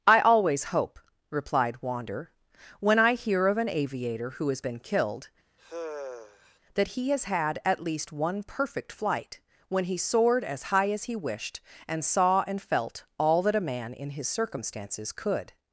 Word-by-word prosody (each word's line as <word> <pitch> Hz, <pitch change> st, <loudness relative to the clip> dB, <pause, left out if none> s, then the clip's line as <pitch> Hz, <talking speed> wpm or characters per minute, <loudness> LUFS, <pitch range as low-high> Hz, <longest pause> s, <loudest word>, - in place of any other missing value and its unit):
"I 220 Hz, +2 st, +12 dB
always 215 Hz, -11 st, +5 dB
hope," -, -, 0 dB, 0.3 s
replied 130 Hz, -4 st, 0 dB
Wander, 125 Hz, +5 st, -6 dB, 0.5 s
"when 215 Hz, +2 st, +5 dB
I 230 Hz, +2 st, +8 dB
hear 210 Hz, -6 st, +1 dB
of 200 Hz, +3 st, +4 dB
an 230 Hz, -, 0 dB
aviator 125 Hz, -5 st, -3 dB
who 145 Hz, +2 st, -3 dB
has 135 Hz, -1 st, -1 dB
been 125 Hz, -3 st, -6 dB
killed, -, -, -2 dB, 1.5 s
that 200 Hz, -1 st, +1 dB
he 255 Hz, +1 st, -2 dB
has 280 Hz, -5 st, +1 dB
had 165 Hz, -6 st, 0 dB
at 190 Hz, -3 st, +2 dB
least 160 Hz, -1 st, -4 dB
one 165 Hz, +7 st, -2 dB
perfect 275 Hz, +7 st, -5 dB
flight, -, -, -3 dB, 0.3 s
when 190 Hz, 0 st, 0 dB
he 185 Hz, 0 st, -3 dB
soared 235 Hz, +5 st, +4 dB
as 140 Hz, +5 st, -7 dB
high 195 Hz, +1 st, +4 dB
as 210 Hz, -1 st, -3 dB
he 235 Hz, -2 st, -5 dB
wished 110 Hz, -, -6 dB, 0.3 s
and 160 Hz, -2 st, -2 dB
saw 185 Hz, +4 st, +4 dB
and 195 Hz, 0 st, -4 dB
felt 115 Hz, -11 st, -2 dB
all 155 Hz, +3 st, +4 dB
that 210 Hz, +3 st, +2 dB
a 205 Hz, -6 st, +1 dB
man 125 Hz, -2 st, -5 dB
in 140 Hz, +2 st, -9 dB
his 140 Hz, -2 st, -4 dB
circumstances 110 Hz, -, -4 dB
could. -, -, -3 dB
175 Hz, 170 wpm, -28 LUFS, 135-210 Hz, 1.5 s, I